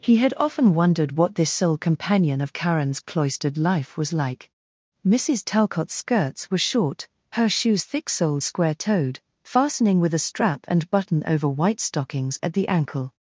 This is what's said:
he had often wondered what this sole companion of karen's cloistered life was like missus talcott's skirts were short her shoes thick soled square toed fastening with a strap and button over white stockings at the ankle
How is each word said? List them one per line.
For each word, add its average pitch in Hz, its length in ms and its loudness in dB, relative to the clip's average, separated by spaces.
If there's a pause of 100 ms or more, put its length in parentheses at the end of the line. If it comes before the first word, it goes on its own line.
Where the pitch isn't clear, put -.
he 233 140 6
had 254 200 2
often 285 360 4
wondered 160 420 2
what 170 200 2
this 160 160 2
sole 165 260 0
companion 160 640 0
of 143 120 -4
karen's 151 460 -2
cloistered 143 560 -2
life 156 420 -2
was 156 140 -4
like 139 380 -4 (540)
missus 233 400 2
talcott's 202 500 -2
skirts - 560 -4
were 190 80 0
short - 500 -2 (260)
her 233 140 0
shoes 214 360 0
thick - 260 -8
soled 147 340 -2
square 160 320 -2
toed 156 480 -2 (220)
fastening 240 580 2
with 165 140 2
a 160 40 0
strap 160 480 -2
and 170 220 0
button 185 380 0
over 156 200 0
white 156 340 0
stockings 131 600 -4
at 160 120 -4
the 196 120 0
ankle 139 460 -2 (160)